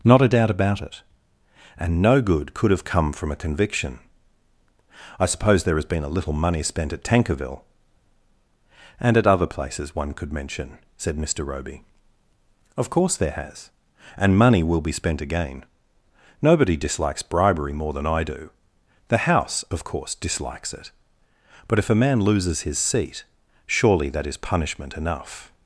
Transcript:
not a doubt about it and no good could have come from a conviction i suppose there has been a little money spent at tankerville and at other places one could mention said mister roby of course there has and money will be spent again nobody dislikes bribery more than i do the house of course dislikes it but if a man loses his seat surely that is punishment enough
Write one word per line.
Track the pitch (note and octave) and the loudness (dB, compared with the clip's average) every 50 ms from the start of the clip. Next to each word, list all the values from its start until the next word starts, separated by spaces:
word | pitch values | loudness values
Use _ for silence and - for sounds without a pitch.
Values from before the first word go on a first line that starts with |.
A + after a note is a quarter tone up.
| - | 8
not | A#2 B2 C3 | 8 8 8
a | C#3 | 8
doubt | A#2 B2 A#2 A2+ G#2+ | 4 4 2 2 2
about | G2+ F#2 F#2+ G2+ G2+ F#2+ | 2 0 0 0 0 -2
it | - - - - _ _ _ _ _ _ _ _ _ _ _ _ - - - | -6 -14 -16 -20 _ _ _ _ _ _ _ _ _ _ _ _ -20 -20 -10
and | - E2 E2+ E2+ E2+ | -6 -2 0 0 2
no | F#2+ A2+ C3 C#3 | 4 4 4 4
good | A#2+ G2 E2 D2 D2 - _ | 4 2 0 0 0 -6 _
could | - - G#2+ | 0 2 2
have | F#2+ E2 - | 2 2 0
come | - - F2 D#2+ D2 C#2+ | -2 0 0 0 0 -2
from | - - D2+ | -4 -6 -6
a | D2 - | -6 -6
conviction | - D#2+ D2 D#2 G2+ G#2 - - - C#2 B1 B1 _ _ _ _ _ _ _ _ _ _ _ _ _ _ _ _ _ _ _ - - - - - | -4 -4 -2 -2 -2 -2 -2 -6 -6 -6 -10 -14 _ _ _ _ _ _ _ _ _ _ _ _ _ _ _ _ _ _ _ -20 -20 -20 -4 -2
i | F#2+ | -2
suppose | F2+ - - - G#2+ G#2 F2+ - | -2 -2 0 4 4 4 4 4
there | F#2 D#2+ | 2 0
has | D#2 D2+ | 0 0
been | - F2 D#2+ D2 | -2 -4 -4 -4
a | C#2+ D#2 | -4 -4
little | F2+ - D#2 D2+ | -4 -4 -2 -2
money | D2+ E2 F2 F2 D#2 - | 0 0 0 0 -2 -4
spent | - - E2+ D#2+ D2 D#2+ | -4 -4 -4 -6 -6 -8
at | - - | -8 -2
tankerville | - A#2 A#2+ A2+ - D#2+ C2 C2 B1+ C#2 - _ _ _ _ _ _ _ _ _ _ _ _ _ _ _ _ _ _ _ _ _ _ _ - - - _ - | 2 2 2 4 2 -2 -4 -4 -10 -10 -14 _ _ _ _ _ _ _ _ _ _ _ _ _ _ _ _ _ _ _ _ _ _ _ -20 -20 -20 _ -2
and | - A#2+ A2 | 0 4 4
at | A2+ G2+ | 6 6
other | G2+ G2 F2+ F2+ | 6 4 4 2
places | - - - C#2 C2 - - D2 C#2 - | -2 -2 -8 -8 -8 -8 -10 -10 -8 -6
one | D#2 D2 D2 C#2+ | -6 -6 -6 -6
could | - - D2 D2+ | -8 -8 -8 -6
mention | D2+ C#2 C#2+ - - D2 - - - _ _ _ | -8 -8 -8 -10 -10 -10 -12 -14 -20 _ _ _
said | _ - F2 D2+ D2+ | _ -6 -6 -4 -4
mister | D2+ - - - D2+ | -6 -6 -6 -6 -6
roby | C#2 C#2 C2+ C2+ - - - _ _ _ _ _ _ _ _ _ _ _ _ _ _ _ _ _ _ _ | -8 -8 -10 -10 -12 -14 -16 _ _ _ _ _ _ _ _ _ _ _ _ _ _ _ _ _ _ _
of | - B2 - | -6 -6 -2
course | - E3+ F#3 F#3 - | 0 0 0 0 0
there | - E2 D2+ - | -2 -2 -4 -4
has | - C#2 - - - - - _ _ _ _ _ _ _ - - | -8 -12 -12 -16 -20 -20 -20 _ _ _ _ _ _ _ -20 -6
and | - G2 G2 F#2+ | 0 2 4 6
money | G2 A#2 B2+ A#2 F2+ D#2+ | 6 6 6 6 4 4
will | D#2+ E2+ E2 | 2 0 0
be | D2+ E2 D2+ | 0 -4 -6
spent | - - E2+ D#2 C#2+ | -2 -2 -2 -2 -2
again | D2+ C#2+ D#2+ E2+ E2+ C2+ C2+ C2 - _ _ _ _ _ _ _ _ _ _ _ _ _ _ _ | -4 -4 -4 -4 -4 -6 -8 -16 -18 _ _ _ _ _ _ _ _ _ _ _ _ _ _ _
nobody | - D3+ E3+ D#3 C3+ F#2+ E2+ | 4 4 6 6 4 2 2
dislikes | C#2+ D2+ D2+ - - D#2+ C#2+ C#2 - | 0 -2 -4 -2 -2 -2 -4 -4 -6
bribery | - _ - E2+ F#2 G2+ F2+ D2+ C#2+ C#2+ C#2+ | -8 _ 2 4 4 4 4 2 -2 -6 -6
more | D2+ D#2 D2+ C#2+ | -4 -6 -4 -4
than | C#2+ C#2+ | -4 -2
i | D#2 D#2+ D#2+ E2 | 0 0 0 -2
do | D#2 - C2+ D#2 - _ _ _ _ _ _ _ _ _ _ _ _ | -4 -6 -10 -12 -18 _ _ _ _ _ _ _ _ _ _ _ _
the | A#2 A2+ - E3+ | -2 0 2 2
house | F3 A#2+ - - - - - _ | 2 2 2 0 -8 -8 -6 _
of | - E2+ - | -8 -8 -6
course | - - D2 C2+ - - | -8 -8 -8 -8 -8 -12
dislikes | _ - F2 - - C#2+ B1 B1 - - - - | _ -8 -8 -6 -6 -8 -10 -10 -10 -12 -12 -12
it | - - - _ _ _ _ _ _ _ _ _ _ _ _ - - _ | -12 -18 -20 _ _ _ _ _ _ _ _ _ _ _ _ -20 -20 _
but | - A2+ | 0 0
if | G#2+ - - | 0 2 2
a | A2+ G#2+ | 2 4
man | B2 C#3+ C3+ A2+ | 4 4 2 4
loses | G2 G#2 G#2 G2+ F2+ F2+ D#2+ - | 4 4 4 2 2 0 -2 -2
his | - D#2 C#2+ - | -4 -6 -4 -2
seat | - - - A#2+ D#2+ - - - - _ _ _ _ _ _ _ _ | -2 0 0 -2 -2 -4 -10 -18 -20 _ _ _ _ _ _ _ _
surely | - - - - A2+ G2 E2 C#2+ C#2 | -6 -2 2 4 4 4 4 2 -2
that | C#2 D2+ C#2+ | -4 -4 -6
is | D2+ - | -6 -8
punishment | - - - G2 F2 D#2 - - - D2 C#2 - | -10 -6 -2 -2 -2 -2 -2 -6 -10 -12 -12 -10
enough | D#2 D#2 E2 E2 - - - - - - - _ _ _ | -6 -4 -4 -4 -6 -10 -16 -18 -20 -20 -20 _ _ _